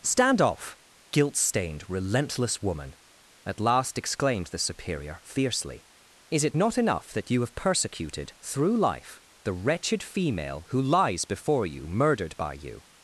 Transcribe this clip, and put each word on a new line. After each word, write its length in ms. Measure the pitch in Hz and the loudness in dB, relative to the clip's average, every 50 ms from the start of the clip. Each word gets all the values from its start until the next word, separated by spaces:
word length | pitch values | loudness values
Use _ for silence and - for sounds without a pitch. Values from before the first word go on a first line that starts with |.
| - | 0
"Stand 380 | - - - 247 262 269 196 | 2 4 4 6 6 6 6
off! 340 | 156 113 - - - - - - - - - - - - | 6 4 4 -2 -8 -14 -14 -16 -20 -20 -20 -20 -16 0
guilt 240 | - 151 143 143 - | 2 4 4 4 2
stained, 520 | - - - - 110 92 82 76 76 - | 2 0 2 2 0 -2 -2 -4 -8 -6
relentless 720 | - 90 95 92 95 107 131 147 139 - - 123 113 - - | -4 -4 -2 0 2 2 2 2 0 0 -2 0 0 0 0
woman," 340 | - 98 82 73 69 67 - - - - - - - - - - - | 0 0 0 -2 -6 -12 -14 -18 -20 -20 -20 -20 -20 -20 -20 -10 -8
at 140 | 95 95 - | -6 -4 0
last 380 | 104 117 120 127 131 - - | 2 4 4 4 2 0 -6
exclaimed 500 | 120 - - - - 139 135 123 98 85 | -4 -4 -4 -2 0 2 2 2 0 -2
the 100 | - - | -4 -4
superior 640 | 80 - - - - - - 82 71 71 73 76 - - | -4 -2 -4 -4 -6 -6 -6 -6 -6 -6 -10 -12 -12 -14
fiercely: 600 | - - 135 135 127 110 - - 71 64 - - - - - - - - - - - | -6 0 0 0 2 0 -2 -4 -6 -10 -12 -16 -20 -20 -20 -20 -20 -20 -20 -8 -2
"is 120 | 165 151 147 | 0 2 2
it 140 | 147 - | 2 2
not 220 | 156 190 226 - | 2 2 2 2
enough 340 | 247 233 208 113 78 - - | 2 2 2 2 0 -4 -4
that 180 | - 110 - - | -6 -6 -2 0
you 120 | 120 123 | 2 2
have 120 | 120 - - | 2 0 -4
persecuted, 800 | - - 190 185 - - - - - 82 73 - 76 71 - - - | -2 0 2 2 2 0 -2 -4 -6 -8 -6 -6 -8 -10 -10 -12 -16
through 360 | - - - 135 147 190 240 | -12 -6 -2 0 2 2 4
life, 440 | 233 190 117 78 60 - - - - - - - - - | 4 2 2 0 -2 -10 -16 -20 -20 -20 -20 -20 -6 -4
the 100 | 107 92 | -4 -4
wretched 480 | 90 95 127 160 175 - - 226 196 | 0 0 0 0 0 0 -2 -2 -2
female 640 | - - - 202 180 151 110 85 71 69 69 78 85 - | -4 -4 -2 0 0 0 0 -2 -4 -6 -8 -8 -8 -2
who 120 | - 127 | -2 0
lies 440 | 135 131 160 185 190 135 92 85 - | 2 4 4 4 4 2 0 -2 -2
before 400 | - 101 - - - 151 131 104 | -4 -4 -4 0 0 2 2 2
you 220 | 85 69 67 65 | -2 -4 -8 -8
murdered 480 | 80 90 110 139 156 147 107 90 80 - | -4 0 2 2 2 2 0 -2 -6 -4
by 160 | - 87 73 67 | -6 -6 -6 -6
you? 300 | 71 73 65 53 50 - - - - | -8 -12 -12 -12 -14 -18 -20 -20 -20